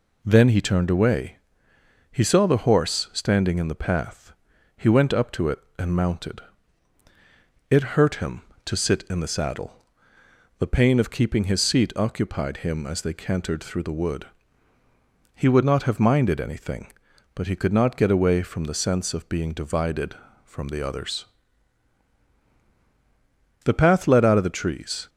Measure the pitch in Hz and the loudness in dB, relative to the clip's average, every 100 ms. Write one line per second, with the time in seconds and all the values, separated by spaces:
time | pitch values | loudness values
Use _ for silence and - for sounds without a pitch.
0 | _ _ 101 110 123 107 - 92 90 90 | _ _ 4 6 8 4 2 0 2 2
1 | 117 85 64 _ _ _ _ _ _ _ | 2 0 -4 _ _ _ _ _ _ _
2 | _ - 110 180 202 123 - 101 80 - | _ -2 2 4 4 2 4 2 2 -6
3 | - - - 101 92 87 82 76 - 87 | -8 -6 0 2 2 0 -4 -4 -2 -2
4 | 55 - - _ _ _ _ _ 120 120 | -4 -16 -20 _ _ _ _ _ 2 4
5 | 139 107 120 - 80 69 _ - 90 87 | 2 0 -2 -2 -4 -4 _ -8 -2 0
6 | 90 82 - - - _ _ _ _ _ | 0 -4 -10 -14 -20 _ _ _ _ _
7 | _ _ _ _ _ _ _ 139 131 - | _ _ _ _ _ _ _ 2 2 2
8 | 147 - 76 62 _ _ - - - 95 | 2 2 -8 -8 _ _ -8 -4 0 -2
9 | - 90 80 - 73 67 50 _ _ _ | -2 -6 -4 -4 -4 -6 -12 _ _ _
10 | _ _ _ _ _ _ 92 - 127 127 | _ _ _ _ _ _ -2 2 4 4
11 | 110 - 117 113 95 95 - 143 101 - | 0 -2 0 0 0 0 2 2 0 -2
12 | 110 - 104 - 71 69 85 80 69 80 | -4 -4 -6 -4 -6 -6 -6 -4 -6 -6
13 | 80 78 - 92 - 80 - 90 80 78 | -8 -8 -4 -4 -2 -8 -6 -6 -6 -4
14 | 85 69 - _ _ _ _ _ _ _ | -4 -4 -12 _ _ _ _ _ _ _
15 | _ _ _ _ 135 127 135 143 - 107 | _ _ _ _ 4 4 4 0 0 2
16 | 110 143 113 73 57 78 - 60 - _ | 2 2 0 -2 -6 -10 -10 -10 -12 _
17 | _ _ _ - 92 92 95 104 123 - | _ _ _ -10 -6 -2 0 2 0 0
18 | 101 95 90 90 87 - 76 76 - 92 | 2 4 4 2 -2 -6 -6 -4 -2 -2
19 | - 82 - 85 80 80 73 82 82 78 | -4 -8 -6 -6 -4 -6 -4 -4 -2 -4
20 | 76 - - _ _ - 71 73 69 - | -8 -10 -20 _ _ -12 -8 -6 -6 -8
21 | - - - _ _ _ _ _ _ _ | -10 -12 -12 _ _ _ _ _ _ _
22 | _ _ _ _ _ _ _ _ _ _ | _ _ _ _ _ _ _ _ _ _
23 | _ _ _ _ _ _ - 113 160 185 | _ _ _ _ _ _ -2 2 4 4
24 | - 127 113 104 92 - 90 65 - - | 4 4 6 4 2 -4 -6 -6 -10 -12
25 | - | -12